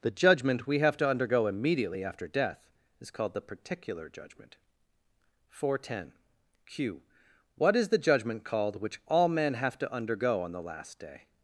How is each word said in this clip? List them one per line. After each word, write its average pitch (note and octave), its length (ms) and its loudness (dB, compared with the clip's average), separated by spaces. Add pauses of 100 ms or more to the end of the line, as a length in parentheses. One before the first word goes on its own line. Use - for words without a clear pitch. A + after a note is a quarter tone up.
The A#2 100 0
judgment C3 540 4
we C#3+ 140 0
have D3 180 4
to C#3+ 120 2
undergo B2 360 2
immediately G#2 580 0
after F#2+ 240 -8
death A2+ 400 -2 (320)
is - 120 -16
called G#2 240 -6
the G2+ 60 -2
Particular F2+ 680 -10
Judgment. - 480 -18 (880)
Four C#3 280 -2
hundred A#2 260 -6
ten. C#2 120 -16 (520)
Q. G#2+ 360 -6 (540)
What F#3+ 200 4
is A#3 140 2
the A3 80 4
judgment A#2 480 2
called G#2 320 0
which G#2+ 300 -6
all E3+ 200 6
men D3+ 280 0
have B2+ 240 -2
to - 120 -4
undergo A2+ 500 0
on F2 120 -6
the F2 80 -8
last D#2+ 380 -12
day? D2 240 -16 (200)